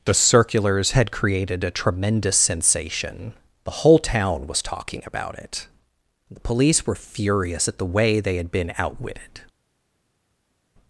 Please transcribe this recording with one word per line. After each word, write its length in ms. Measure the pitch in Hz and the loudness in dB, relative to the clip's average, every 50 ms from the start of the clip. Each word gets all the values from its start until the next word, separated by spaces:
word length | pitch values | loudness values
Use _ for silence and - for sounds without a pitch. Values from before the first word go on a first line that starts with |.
| _ | _
The 80 | - 98 | 0 2
circulars 760 | - - - - 117 113 - - 113 101 101 98 98 95 - | 2 4 6 6 6 4 4 0 0 2 2 2 2 0 2
had 200 | - 131 117 101 | 2 2 2 2
created 520 | - - - 101 98 92 95 92 92 90 95 | -2 -2 -2 0 0 0 -2 -2 -4 -4 -4
a 80 | 90 | -4
tremendous 680 | - - - 110 90 90 98 104 110 110 101 98 90 | -6 -2 -2 -2 0 0 0 0 0 0 0 2 2
sensation 960 | - - - 90 82 - - - 80 78 80 - - - - - 92 98 113 - _ _ _ _ _ _ | 2 2 2 0 0 2 0 0 0 -2 -6 -8 -8 -8 -8 -10 -12 -14 -14 -14 _ _ _ _ _ _
the 80 | - | -12
whole 280 | - - - 156 160 156 | -10 4 6 8 8 8
town 480 | - - - 113 98 98 85 71 71 | 6 0 0 0 0 0 -2 -2 -6
was 140 | 76 78 - | -6 -6 -6
talking 420 | - - - - - - - - - | -4 -4 -8 -8 -8 -10 -12 -10 -12
about 320 | - - - - - - | -10 -10 -10 -10 -10 -12
it, 300 | - - - - - - - _ _ _ _ _ _ _ _ _ _ _ _ | -14 -14 -12 -12 -14 -14 -14 _ _ _ _ _ _ _ _ _ _ _ _
the 100 | - - | -20 -10
police 480 | _ - 120 120 135 151 160 - - | _ -2 2 2 4 4 4 2 0
were 80 | - 101 | -2 -4
furious 760 | - - - - - 104 101 101 101 92 87 85 85 - - | -4 -8 -12 -6 -2 0 2 2 2 0 -2 -2 -2 -4 -4
at 100 | - - | -2 -4
the 80 | 95 | -6
way 340 | 90 87 104 113 113 107 107 | 0 2 2 4 4 2 2
they 160 | 101 98 92 | 0 0 -2
had 140 | 87 85 87 | -2 -4 -2
been 220 | - 92 87 85 - - | -2 -4 -4 -2 -4 -4
outwitted. 640 | 90 78 - - - - - - - - - - - - _ _ _ _ _ _ _ _ _ _ _ _ _ _ _ _ _ _ _ _ _ _ _ _ _ _ _ | -4 -4 -4 -8 -10 -10 -12 -14 -18 -20 -20 -20 -20 -20 _ _ _ _ _ _ _ _ _ _ _ _ _ _ _ _ _ _ _ _ _ _ _ _ _ _ _